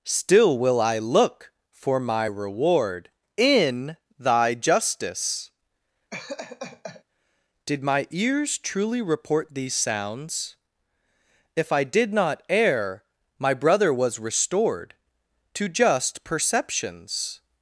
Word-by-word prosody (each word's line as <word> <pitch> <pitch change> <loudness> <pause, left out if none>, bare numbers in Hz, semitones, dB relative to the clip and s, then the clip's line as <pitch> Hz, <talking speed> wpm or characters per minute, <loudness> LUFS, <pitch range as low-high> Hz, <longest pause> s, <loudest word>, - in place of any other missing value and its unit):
Still 425 +1 +5
will 125 -1 +2
I 110 0 +1
look 110 +1 +1 0.2
for 135 -1 -2
my 110 -3 -2
reward 100 - -1 0.3
in 160 - +3 0.2
thy 115 0 +3
justice!" 120 -1 -1 2.1
Did 145 -2 -4
my 140 0 0
ears 275 - -1
truly 220 +5 -3
report 155 -3 -2
these 130 -1 -6
sounds? 110 +9 -3 1.0
If 160 0 -2
I 145 -2 +3
did 215 - +1
not 205 -3 0
err, 165 - +1 0.3
my 135 0 +1
brother 160 +11 +3
was 125 -3 -1
restored 180 - -1 0.6
to 205 0 -3
just 165 - +1
perceptions. 85 -1 -2
135 Hz, 100 wpm, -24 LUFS, -, 2.1 s, Still